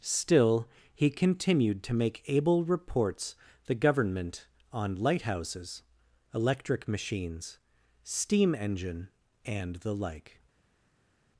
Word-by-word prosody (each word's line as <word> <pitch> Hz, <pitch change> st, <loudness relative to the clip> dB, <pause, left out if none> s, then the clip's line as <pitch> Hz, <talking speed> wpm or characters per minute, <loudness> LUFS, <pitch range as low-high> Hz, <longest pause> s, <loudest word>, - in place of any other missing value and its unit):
Still 115 Hz, 0 st, +4 dB, 0.3 s
he 150 Hz, -2 st, +3 dB
continued 155 Hz, -, +2 dB
to 120 Hz, -, -5 dB
make 115 Hz, -1 st, 0 dB
able 170 Hz, +4 st, +4 dB
reports 160 Hz, -, -1 dB, 0.3 s
the 130 Hz, -, 0 dB
government 100 Hz, -, +1 dB, 0.3 s
on 100 Hz, -2 st, -3 dB
lighthouses, 90 Hz, -, -2 dB, 0.5 s
electric 130 Hz, +3 st, -1 dB
machines, 90 Hz, -6 st, -5 dB, 0.4 s
steam 185 Hz, -, +3 dB
engine, 95 Hz, -5 st, -6 dB, 0.4 s
and 90 Hz, -4 st, -5 dB
the 105 Hz, +4 st, -5 dB
like. 90 Hz, -7 st, -8 dB
110 Hz, 95 wpm, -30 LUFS, 95-145 Hz, 0.5 s, Still